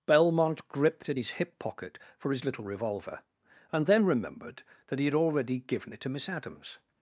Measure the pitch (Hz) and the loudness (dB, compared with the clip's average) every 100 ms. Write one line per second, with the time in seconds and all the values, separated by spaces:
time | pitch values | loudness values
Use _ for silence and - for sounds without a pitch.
0 | - 151 170 165 160 156 - 139 151 - | 6 6 6 4 2 0 -8 2 2 0
1 | - 131 113 - 175 _ - - 87 - | -4 -4 -4 -4 -6 _ -10 -8 -14 -14
2 | - _ 143 135 135 123 104 98 113 101 | -20 _ -4 -2 -2 -6 -8 -4 -4 -4
3 | - 71 _ _ _ - _ 160 151 214 | -8 -14 _ _ _ -20 _ 0 4 6
4 | 196 127 80 69 - - - - _ 135 | 6 2 0 -10 -16 -16 -20 -20 _ -2
5 | 143 147 165 147 123 127 127 120 - 110 | 0 2 2 0 -2 -4 -2 -4 -4 -10
6 | 135 139 - 175 - - - - _ _ | -8 -6 -6 -8 -10 -14 -18 -20 _ _